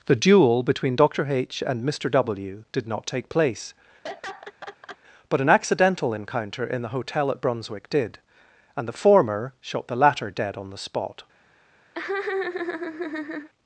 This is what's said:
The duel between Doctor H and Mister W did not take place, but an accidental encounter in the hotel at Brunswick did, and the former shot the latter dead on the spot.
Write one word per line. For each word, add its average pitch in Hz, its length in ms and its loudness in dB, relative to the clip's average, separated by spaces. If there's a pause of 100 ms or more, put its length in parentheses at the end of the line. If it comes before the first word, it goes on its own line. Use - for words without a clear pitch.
The 147 80 6
duel 127 480 6
between 131 320 0
Doctor 147 340 4
H 135 360 -2
and 117 180 -2
Mister 139 260 -2
W 107 640 0
did 110 160 -4
not 110 180 -6
take - 240 -6
place, 151 460 -2 (1500)
but 139 120 0
an 135 80 2
accidental 180 640 4
encounter 107 520 -6
in 123 180 -4
the 117 80 -6
hotel 135 400 -2
at - 100 -4
Brunswick 113 480 -4
did, 117 300 -2 (580)
and 117 120 -4
the - 100 -10
former 131 640 4
shot - 260 -8
the 123 100 -6
latter 127 360 4
dead 104 240 -4
on 98 140 -10
the 98 80 -14
spot. - 440 -6 (2500)